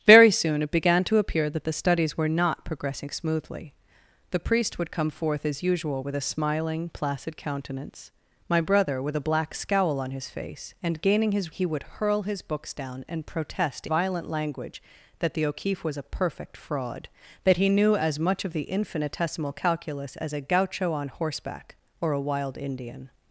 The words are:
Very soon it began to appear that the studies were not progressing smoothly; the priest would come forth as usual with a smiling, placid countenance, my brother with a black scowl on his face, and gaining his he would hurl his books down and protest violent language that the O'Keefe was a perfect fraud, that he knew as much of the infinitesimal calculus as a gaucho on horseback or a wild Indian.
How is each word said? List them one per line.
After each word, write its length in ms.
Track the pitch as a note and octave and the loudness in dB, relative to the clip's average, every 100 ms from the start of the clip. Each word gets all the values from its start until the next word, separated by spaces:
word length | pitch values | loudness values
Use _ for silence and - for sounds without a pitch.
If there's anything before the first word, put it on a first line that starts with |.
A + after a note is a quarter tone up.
| - | 12
Very 240 | A3 A3+ | 12 12
soon 300 | F#3 D#3+ D3+ | 6 0 0
it 100 | D3 | 0
began 320 | E3+ F3 F3 | 2 4 4
to 120 | F#3 A3 | 4 2
appear 320 | G3+ E3 D3+ | 2 0 0
that 140 | D3+ | -2
the 100 | - | -4
studies 440 | - F#3 E3+ D#3 - | 0 2 2 2 0
were 120 | D#3 | 0
not 360 | D#3+ F3 - | 2 2 0
progressing 460 | - D#3+ C#3 - C#3+ | -6 -4 -6 -6 -8
smoothly; 640 | - D#3+ D#3+ - - D3+ _ _ _ _ _ _ | -6 -2 -2 -4 -12 -12 _ _ _ _ _ _
the 80 | F3 | -4
priest 400 | - A#3 A#3 - | 2 2 0 -4
would 100 | E3+ | -4
come 220 | - D#3 | -2 -2
forth 340 | - D#3 D3+ | 0 -2 0
as 160 | D3+ C#3+ | -2 -2
usual 400 | F3+ F3+ D#3 C3+ | 0 0 -2 -4
with 140 | C3+ | -4
a 60 | C#3 | -4
smiling, 680 | C#3 - D3+ D#3 D#3+ D#3+ E3+ | -4 -2 0 0 -2 -2 -6
placid 480 | - C#3+ C#3 - D3+ | -4 -4 -4 -6 -8
countenance, 720 | D#3 C#3+ C#3 C3+ C#3+ - - _ _ _ _ | -6 -6 -6 -8 -8 -14 -20 _ _ _ _
my 120 | E3+ | 0
brother 380 | E3 G3+ F#3 C3 | 4 2 4 -2
with 160 | C#3 | -2
a 120 | D3 D3 | -2 0
black 260 | D#3 D#3+ | 0 -2
scowl 460 | - - G3 F3+ C#3 | -8 -2 2 2 0
on 100 | C3 | -2
his 180 | C3+ - | -6 -8
face, 460 | - - D3 - - | -8 -8 -10 -16 -6
and 220 | E3+ D#3 | -4 0
gaining 300 | G3 G#3 A3 | 2 4 2
his 200 | G3+ E3+ | 0 -2
he 180 | - F3+ | -4 -2
would 160 | D3+ | -2
hurl 400 | - - G#3 G#3 | -6 -4 0 0
his 200 | G3 G3+ | -2 -6
books 300 | - D3+ - | -4 -6 -6
down 320 | - C3 B2+ - | -8 -8 -8 -6
and 180 | E3 - | -6 -4
protest 600 | E3 D#3 - D#3 - | -4 -4 -2 -2 -2
violent 440 | - D#3+ F#3 F3+ - | -2 0 0 -2 -2
language 540 | D#3 D3+ C3+ A#2+ - - - - _ | -2 -2 -4 -10 -12 -20 -20 -20 _
that 120 | E3 | -4
the 120 | - | 0
O'Keefe 400 | D3+ - G3 F#3 | -2 0 -2 -2
was 120 | D#3+ C#3+ | -4 -6
a 60 | |
perfect 540 | - - F3+ - - - | -8 -2 -2 -2 -14 -14
fraud, 500 | - C#3 B2 A2+ - _ - - | -6 -4 -4 -6 -12 _ -20 -2
that 120 | F#3+ E3+ | 2 4
he 120 | G3 | 4
knew 260 | G3 G#3 | 4 4
as 240 | G#3+ D#3+ D3 | 4 0 0
much 240 | E3+ F#3+ | 0 0
of 80 | F3+ | -2
the 180 | E3 - | -4 -4
infinitesimal 840 | G3 G#3+ D3+ D3 - E3+ - D3 | -4 -4 -2 -4 -2 -4 -2 -6
calculus 640 | - F3+ E3+ - C#3+ C#3 - | 0 0 0 -4 -8 -8 -6
as 160 | D#3 | -6
a 80 | D3 | -6
gaucho 520 | C3+ F3+ F#3+ - F3+ | 2 2 2 0 -2
on 140 | D3+ C#3+ | -2 -4
horseback 680 | - D#3 - C3 - - - _ _ | -4 -4 -4 -8 -10 -16 -20 _ _
or 100 | E3 | 0
a 100 | C#3+ | 0
wild 360 | C#3 C#3+ C#3 C3+ | 0 -2 -2 -4
Indian. 540 | C#3 C3 A#2+ B2 C3+ _ _ | -6 -6 -8 -12 -16 _ _